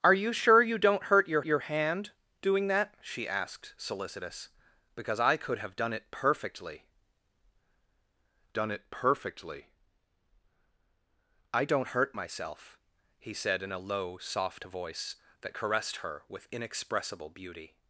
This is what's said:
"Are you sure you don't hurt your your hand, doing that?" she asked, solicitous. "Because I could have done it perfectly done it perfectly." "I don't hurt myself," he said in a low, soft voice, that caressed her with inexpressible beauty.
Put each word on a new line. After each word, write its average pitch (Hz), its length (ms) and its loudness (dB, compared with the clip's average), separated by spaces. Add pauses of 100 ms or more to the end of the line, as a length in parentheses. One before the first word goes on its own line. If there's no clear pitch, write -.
"Are 180 100 8
you 202 200 0
sure 226 300 8
you 226 140 0
don't 202 280 6
hurt 196 220 6
your 156 160 2
your 151 160 2
hand, 156 500 -2 (320)
doing 196 260 2
that?" 98 340 0
she - 260 -8
asked, - 480 -6
solicitous. 95 720 -8 (460)
"Because 110 260 -4
I 135 160 4
could - 220 -4
have 101 180 -10
done 117 160 -2
it - 180 -8
perfectly 98 760 -2 (1700)
done 110 180 -2
it - 200 -8
perfectly." - 800 -2 (1800)
"I 123 120 2
don't 143 240 0
hurt 131 260 0
myself," 87 640 -10 (400)
he 110 140 -10
said 95 300 0
in 98 100 -6
a 92 60 -6
low, 95 380 -4
soft - 460 -4
voice, 90 540 -8 (240)
that - 120 -10
caressed 107 440 -2
her 78 320 -10
with 95 220 -12
inexpressible 104 760 -6
beauty. 85 460 -14 (140)